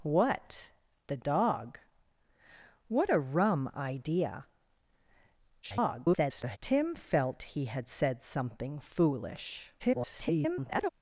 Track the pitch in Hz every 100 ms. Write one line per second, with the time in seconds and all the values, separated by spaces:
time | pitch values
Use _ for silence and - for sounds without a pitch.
0 | 151 156 254 - - - - _ _ _
1 | - 139 147 151 233 107 117 - _ _
2 | _ _ _ _ - - - _ _ 226
3 | 415 180 131 151 214 160 131 - 135 135
4 | 139 170 139 90 - _ _ _ _ _
5 | _ _ _ _ _ _ - 226 233 117
6 | 139 175 143 - 123 - - 269 320 330
7 | - 156 131 - - 151 131 131 117 -
8 | 139 123 - 143 127 - 127 147 - -
9 | 160 131 - - - - - _ 240 254
10 | - - - 160 220 359 - 156 - _